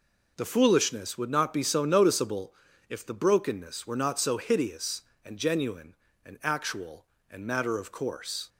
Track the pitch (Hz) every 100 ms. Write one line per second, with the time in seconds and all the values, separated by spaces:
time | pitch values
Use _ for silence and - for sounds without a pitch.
0 | _ _ _ - 117 226 254 170 - 113
1 | 92 - 120 147 156 147 131 156 147 190
2 | 185 - 117 104 95 _ _ _ _ 117
3 | - 107 165 202 - 101 85 - - 120
4 | 139 139 143 117 - 226 113 80 - -
5 | _ _ 101 104 147 165 131 90 80 _
6 | _ _ - 98 151 151 - 104 85 78
7 | _ _ _ 95 104 127 120 110 95 -
8 | 127 - - - -